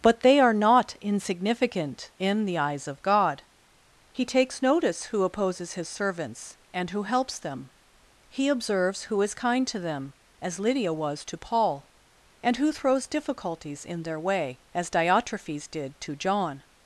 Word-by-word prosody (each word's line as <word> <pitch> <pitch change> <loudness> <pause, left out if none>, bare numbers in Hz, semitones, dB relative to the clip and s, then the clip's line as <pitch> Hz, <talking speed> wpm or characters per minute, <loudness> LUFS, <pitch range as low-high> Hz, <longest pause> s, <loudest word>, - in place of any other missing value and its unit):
But 230 0 +6
they 260 +2 +9
are 245 -4 +8
not 220 +2 +6
insignificant 200 - -2
in 200 +3 +1
the 180 -3 -2
eyes 145 -1 -2
of 140 -1 -9
God. 200 +1 +3 0.7
He 255 - -2
takes 260 +2 +2
notice 265 - +3
who 205 -3 0
opposes 185 -2 -2
His 170 -3 -6
servants, 165 - -5 0.2
and 180 -1 -3
who 205 +3 -3
helps 255 +5 0
them. - - -9 0.6
He 270 +1 -1
observes 205 -8 +1
who 210 -2 0
is 205 +1 +1
kind 250 +1 +1
to 230 -3 -3
them, 145 -6 -6 0.3
as 180 +1 -5
Lydia 220 -5 +1
was 150 -2 -4
to 170 - -9
Paul, 210 -12 0 0.5
and 245 0 +2
who 300 +3 +3
throws 265 -3 +1
difficulties 180 - -6
in 170 -1 -7
their 160 -1 -6
way, 160 -8 -1
as 175 -1 -2
Diotrephes 175 -3 +1
did 145 -3 -8
to 150 - -7
John. 175 -3 -1
195 Hz, 160 wpm, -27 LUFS, 165-235 Hz, 0.7 s, they